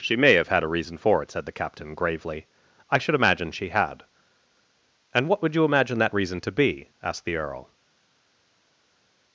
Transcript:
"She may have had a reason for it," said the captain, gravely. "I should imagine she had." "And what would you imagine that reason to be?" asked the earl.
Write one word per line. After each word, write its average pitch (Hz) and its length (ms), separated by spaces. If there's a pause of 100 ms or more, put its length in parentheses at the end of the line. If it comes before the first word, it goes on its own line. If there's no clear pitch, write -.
"She - 140
may 131 180
have 85 140
had 90 160
a 78 40
reason 85 300
for 95 240
it," 73 80
said 82 160
the 82 60
captain, 78 420
gravely. 80 540 (420)
"I 143 80
should 156 160
imagine 92 380
she 92 180
had." 82 340 (1080)
"And 135 160
what 190 140
would 160 100
you 160 100
imagine 131 360
that 110 160
reason 90 260
to 98 140
be?" 87 380 (120)
asked - 220
the 85 100
earl. 69 360 (1600)